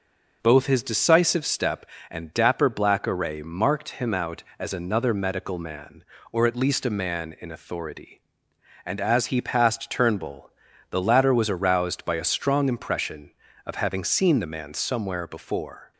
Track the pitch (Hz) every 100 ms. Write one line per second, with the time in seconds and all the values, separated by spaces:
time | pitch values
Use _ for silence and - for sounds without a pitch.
0 | _ _ _ _ 117 131 131 131 - 110
1 | - 165 175 165 - - 82 - - -
2 | - 85 80 - 117 - 135 110 101 101
3 | 113 92 82 78 78 87 117 147 - -
4 | 120 95 85 82 - - 92 90 90 110
5 | 123 101 95 92 - 90 82 76 76 78
6 | _ - - 117 120 117 131 - 123 101
7 | 92 85 82 80 82 80 - 87 80 76
8 | - - _ _ _ _ _ - - 98
9 | 101 120 - 127 - 123 117 - - -
10 | 120 104 78 69 - _ _ _ _ 92
11 | 95 123 135 123 107 90 92 90 90 -
12 | - 82 80 - - 143 139 120 - 85
13 | - 76 71 _ _ - - - 98 95
14 | 92 - 190 139 80 80 73 76 - 120
15 | 101 90 85 80 - 101 73 71 -